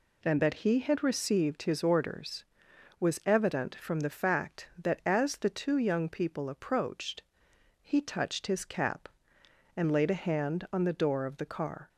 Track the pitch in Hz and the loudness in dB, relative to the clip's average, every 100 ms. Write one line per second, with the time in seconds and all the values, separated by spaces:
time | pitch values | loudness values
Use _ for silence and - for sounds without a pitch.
0 | _ _ 165 151 151 - 214 247 254 294 | _ _ 2 4 4 2 2 2 2 2
1 | 277 240 - 202 151 147 - 151 170 170 | 2 0 2 2 2 0 -2 2 4 4
2 | - - - - _ _ _ - - _ | 2 -8 -10 -12 _ _ _ -20 -20 _
3 | 175 156 - 220 208 139 127 - - 160 | 0 0 2 4 4 0 -4 -8 -4 -2
4 | 147 - 185 160 - - - - 170 - | -2 -2 0 0 -2 -14 -18 -6 -2 0
5 | 175 202 285 - 208 - - 285 226 170 | 2 2 0 -2 -4 -2 -2 0 2 2
6 | 165 - 170 - 139 - - 254 143 - | -2 -2 -4 -2 -6 -8 -2 -2 -2 -6
7 | - - _ _ _ _ _ _ - 285 | -12 -12 _ _ _ _ _ _ -2 -2
8 | 285 185 131 - - 185 - - 131 - | 0 -4 -4 -4 -4 -4 -4 -2 -2 -2
9 | - _ _ _ _ _ _ - 160 151 | -12 _ _ _ _ _ _ -2 2 2
10 | 151 185 180 151 143 170 - 190 180 160 | 2 0 0 0 0 -4 -4 0 0 2
11 | 156 135 135 135 151 - 151 - 156 | 0 0 -4 -6 -10 -6 -6 -6 -14